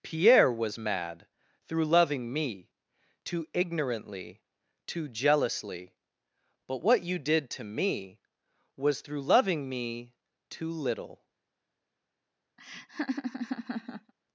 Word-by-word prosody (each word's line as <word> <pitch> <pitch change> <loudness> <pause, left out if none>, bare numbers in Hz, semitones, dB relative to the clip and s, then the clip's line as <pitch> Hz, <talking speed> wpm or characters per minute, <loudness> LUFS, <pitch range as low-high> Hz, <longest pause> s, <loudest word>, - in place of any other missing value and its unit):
Pierre 175 - +7
was 115 -2 -3
mad 90 -7 -4 0.4
through 160 0 0
loving 150 -7 +3
me, 125 - -4 0.5
too 165 -2 -4
ignorantly, 130 - -3 0.5
too 160 -4 -5
jealously, 115 -8 +1 0.7
but 130 0 -5
what 230 +4 +5
you 180 +1 -2
did 150 -2 +1
to - - -6
me 105 - -3 0.6
was 145 0 +1
through 145 -2 -7
loving 160 - +4
me 120 -1 -6 0.3
too 160 0 -6
little. 165 - -5
140 Hz, 90 wpm, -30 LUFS, 115-165 Hz, 0.7 s, Pierre